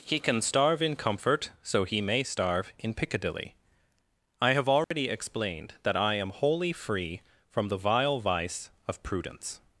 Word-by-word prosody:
He 155 Hz, -, +1 dB
can 115 Hz, -5 st, +2 dB
starve 140 Hz, +8 st, +4 dB
in 160 Hz, -2 st, +2 dB
comfort, 110 Hz, -6 st, 0 dB
so -, -, +1 dB
he 105 Hz, +3 st, 0 dB
may 110 Hz, +7 st, +2 dB
starve 90 Hz, -6 st, -1 dB
in 110 Hz, 0 st, -4 dB
Piccadilly. -, -, -4 dB, 0.9 s
I 125 Hz, +1 st, +7 dB
have 140 Hz, -1 st, +2 dB
already 145 Hz, 0 st, +3 dB
explained 100 Hz, -11 st, -5 dB
that -, -, +2 dB
I 105 Hz, +2 st, +3 dB
am 100 Hz, -2 st, -2 dB
wholly 165 Hz, -, +1 dB
free 90 Hz, -, -4 dB, 0.3 s
from 105 Hz, -3 st, -1 dB
the 100 Hz, -, -1 dB
vile 125 Hz, +8 st, +3 dB
vice 90 Hz, -5 st, -2 dB, 0.2 s
of -, -, -5 dB
prudence. -, -, -6 dB
110 Hz, 160 wpm, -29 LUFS, 100-140 Hz, 0.9 s, I